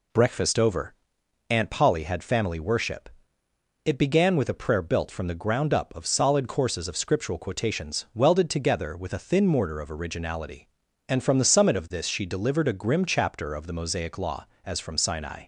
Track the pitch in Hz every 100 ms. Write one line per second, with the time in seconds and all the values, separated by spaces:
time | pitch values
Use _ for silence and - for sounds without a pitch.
0 | _ - 120 - 90 - 113 85 - _
1 | _ _ _ _ _ 117 104 - 147 82
2 | 78 87 - 120 98 82 80 117 - -
3 | - - _ _ _ _ _ _ - 135
4 | 147 160 180 175 123 - - 104 80 120
5 | 76 - 87 85 104 120 151 117 - 82
6 | - - 135 143 123 - 127 - 82 -
7 | - 151 - 87 - - 113 - 76 -
8 | - 107 139 180 170 147 135 107 76 82
9 | 90 92 - 180 202 143 87 76 73 78
10 | 85 85 82 82 78 69 _ _ _ _
11 | - 131 139 135 127 202 202 104 82 87
12 | - - 95 92 117 147 143 95 104 160
13 | 180 - 90 - 76 76 80 85 82 87
14 | 82 - 87 69 - _ - 85 - 80
15 | - 82 73 -